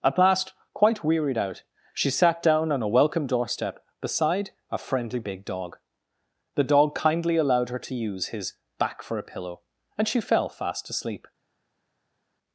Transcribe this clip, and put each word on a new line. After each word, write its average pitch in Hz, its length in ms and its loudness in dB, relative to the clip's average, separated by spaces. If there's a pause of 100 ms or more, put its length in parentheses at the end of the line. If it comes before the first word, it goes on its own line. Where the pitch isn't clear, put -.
At - 140 2
last, 185 360 2 (200)
quite 220 300 2
wearied 151 340 2
out, 98 260 -2 (300)
she - 160 0
sat 170 320 2
down 160 300 2
on 135 100 0
a 110 60 0
welcome 139 400 4
doorstep 117 560 -2 (160)
beside 180 520 -2 (200)
a 110 60 -4
friendly 120 420 -4
big 101 260 -8
dog. 92 320 -6 (800)
The 143 80 2
dog 147 320 4
kindly 165 420 0
allowed 123 320 2
her 123 100 -4
to - 160 -8
use 104 320 -4
his 101 260 -8 (240)
back - 260 -4
for 113 140 -6
a 107 60 -6
pillow 90 380 -10 (360)
and 214 100 0
she - 120 -2
fell 113 300 0
fast - 400 -6
asleep. - 380 -6 (1300)